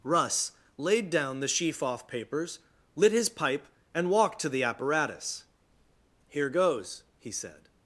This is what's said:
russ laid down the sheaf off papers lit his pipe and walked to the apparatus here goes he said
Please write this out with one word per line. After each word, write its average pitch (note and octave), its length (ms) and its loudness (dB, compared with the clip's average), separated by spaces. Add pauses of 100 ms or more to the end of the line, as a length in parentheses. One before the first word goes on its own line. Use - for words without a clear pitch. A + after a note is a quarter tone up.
russ D3 480 0 (260)
laid F#3+ 320 2
down C#3 300 0
the C#3 80 -2
sheaf D#3 340 -2
off B2 260 -4
papers C#3+ 520 -6 (360)
lit G3+ 160 6
his A3+ 180 2
pipe C#3+ 380 -2 (260)
and F3 160 0
walked G3+ 320 4
to D#3 80 -2
the C3 140 0
apparatus B2 840 -2 (800)
here C#3+ 220 -4
goes C#3+ 540 0 (140)
he A#2 140 -14
said D#2+ 380 -12 (160)